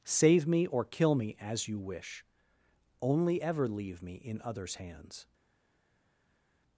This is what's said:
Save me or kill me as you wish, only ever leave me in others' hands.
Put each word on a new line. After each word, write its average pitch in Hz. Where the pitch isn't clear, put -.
Save 156
me 170
or 127
kill 156
me 107
as 107
you 107
wish, 95
only 170
ever 151
leave 98
me 90
in 110
others' 101
hands. 82